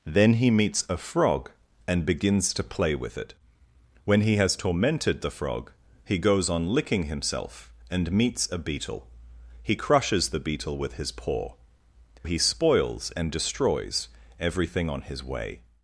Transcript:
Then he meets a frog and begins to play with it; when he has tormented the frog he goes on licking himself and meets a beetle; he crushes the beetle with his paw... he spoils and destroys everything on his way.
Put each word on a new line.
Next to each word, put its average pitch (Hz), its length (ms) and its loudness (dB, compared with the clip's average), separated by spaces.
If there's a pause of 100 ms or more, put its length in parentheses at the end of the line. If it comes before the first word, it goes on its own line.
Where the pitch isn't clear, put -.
Then 104 300 6
he 123 140 4
meets 107 400 2
a 87 80 0
frog 95 540 0 (360)
and 87 180 0
begins 95 500 2
to - 80 -4
play 80 320 -2
with 62 240 -8
it; - 160 -12 (680)
when 104 180 4
he 107 160 4
has 95 180 4
tormented 95 680 0
the 76 80 -4
frog 62 440 -6 (340)
he 101 120 0
goes 95 320 4
on 85 180 0
licking 104 400 0
himself - 640 -6 (220)
and 87 180 0
meets 113 400 0
a 90 80 -4
beetle; 73 520 -6 (520)
he 107 140 0
crushes 123 540 0
the 80 100 -4
beetle 73 380 -6
with 69 160 -6
his - 180 -8
paw... - 440 -6 (680)
he 82 160 -4
spoils 78 800 2
and 82 160 -2
destroys 76 760 -2 (300)
everything 85 500 -2
on 69 140 -6
his 65 220 -12
way. 57 340 -8 (260)